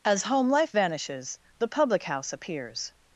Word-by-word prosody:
As 205 -3 +4
home 260 -1 +3
life 295 0 +4
vanishes, 150 - -1 0.2
the 230 0 0
public 245 - +2
house 140 -4 -4
appears. - - -7
205 Hz, 150 wpm, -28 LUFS, -, 0.2 s, As